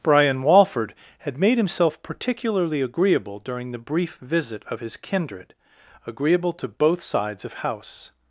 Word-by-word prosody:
Brian 145 -3 +5
Walford 150 - +6 0.3
had 145 -5 -7
made 210 - +4
himself 175 -7 +1
particularly 205 - -2
agreeable 130 - +1
during 125 +3 -7
the 120 - -7
brief 160 +8 -3
visit 125 -6 -2
of - - -5
his 115 -2 -5
kindred 150 - -5 0.5
agreeable 170 +9 +1
to 165 -6 -7
both 155 - +1
sides 105 -2 -2
of - - -10
house. - - -6
150 Hz, 145 wpm, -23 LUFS, 120-175 Hz, 0.5 s, Walford